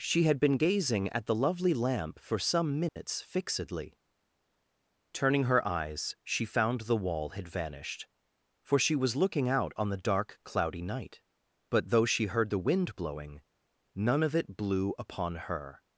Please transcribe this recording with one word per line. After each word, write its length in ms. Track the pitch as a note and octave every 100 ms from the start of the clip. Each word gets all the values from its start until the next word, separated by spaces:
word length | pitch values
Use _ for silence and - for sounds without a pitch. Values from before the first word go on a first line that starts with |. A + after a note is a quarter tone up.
She 200 | - E3+
had 160 | D#3+ C#3+
been 180 | D3 C3
gazing 520 | D#3+ G3+ C3+ G#2+ G2
at 180 | A#2 G#2+
the 80 |
lovely 400 | A2 C#3 F3+ F3+
lamp 420 | C3+ B2 A#2+ D#2+ -
for 220 | - G#2
some 400 | - E3+ E3 C#3+
minutes 420 | E3+ - - -
fixedly: 720 | - F#3 - - E2+ E2+ D2 _ _ _ _ _ _ _ _ _ _ _ _
turning 300 | - C3+ C#3
her 220 | B2+ B2+
eyes, 500 | G2+ F2 D#2 D2+ - -
she 200 | - -
found 380 | A2+ B2 A2 B2
the 140 | A2 A2+
wall 320 | F#2 D#2+ D2+
had 180 | - F2
vanished, 600 | F2+ D#2+ C#2+ D2 - - _ _ _ _ _
for 160 | - C#3
she 160 | -
was 200 | D3+ B2+
looking 320 | A#2+ F#3+ D3+ B2+
out 260 | C3 E2 -
on 120 | G#2
the 80 | G2
dark 420 | A2 G2 G#2 -
cloudy 380 | - G#2 E2 F2
night. 400 | F2 B2+ - - _ _ _ _ _
But 220 | A2+ F2
though 140 | A#2
she 200 | A#2 -
heard 260 | G2+ A2+ G#2+
the 100 | G2+
wind 360 | F#2 F#3 F3
blowing, 480 | - D#2+ D2 D2 D2 _ _ _ _ _
none 300 | F#2+ A2 C#3
of 140 | D#3 D#3+
it 200 | - F#2+
blew 380 | G2+ F#2+ G2 -
upon 360 | G2+ - F2
her. 480 | E2+ - E2 C#2 C#2 _